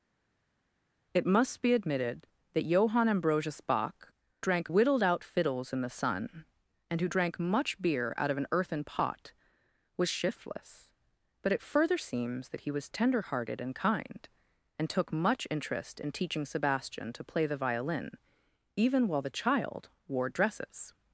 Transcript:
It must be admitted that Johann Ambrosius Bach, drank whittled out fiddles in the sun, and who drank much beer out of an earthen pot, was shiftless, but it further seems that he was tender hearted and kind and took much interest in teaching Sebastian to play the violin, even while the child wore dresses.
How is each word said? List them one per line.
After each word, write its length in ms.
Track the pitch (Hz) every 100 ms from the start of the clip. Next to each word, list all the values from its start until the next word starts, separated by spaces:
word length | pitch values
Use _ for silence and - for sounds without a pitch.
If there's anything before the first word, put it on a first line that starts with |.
| _ _ _ _ _ _ _ _ _ _ _
It 140 | 180 175
must 360 | 202 262 -
be 120 | 247
admitted 540 | 240 165 135 120 127 _ _ _
that 140 | 160 156
Johann 400 | 175 220 233 226
Ambrosius 520 | 202 160 151 151 -
Bach, 520 | - 117 107 - - _ _ _
drank 320 | - 180 170
whittled 360 | 175 254 269
out 220 | 190 175
fiddles 480 | - - 156 127 127
in 100 | 131
the 80 | 127
sun, 540 | - 131 95 107 160 - _ _ _ _
and 120 | 170
who 80 | 175
drank 320 | 185 175 -
much 400 | 170 214 - -
beer 320 | 180 135 120 -
out 140 | 143
of 80 | 139
an 80 | 139
earthen 320 | 170 185 151
pot, 480 | 151 - 143 - - _ _ _ _ _ _ -
was 120 | 180
shiftless, 840 | - 175 - - - - - - _ _ _ _ _
but 100 | 196
it 100 | 196
further 360 | - 294 320 349
seems 520 | - 123 120 127 131
that 120 | -
he 80 | -
was 180 | 143 -
tender 340 | - 240 254
hearted 380 | - 131 117 120
and 140 | 123
kind 540 | - 196 196 - - - _ _ _ _ -
and 100 | 156
took 240 | - 170
much 360 | 156 180 262 -
interest 500 | 151 - 123 - -
in 120 | 147
teaching 340 | - 175 156 143
Sebastian 680 | 156 143 135 - - 110
to 120 | -
play 220 | 127 170 151
the 100 | 143
violin, 560 | 131 120 139 151 73 - _ _ _ _ _ -
even 320 | 240 262 226
while 140 | 147
the 80 | 135
child 600 | - 233 269 - - - _ -
wore 220 | 131 127
dresses. 640 | - 214 - - - - _ _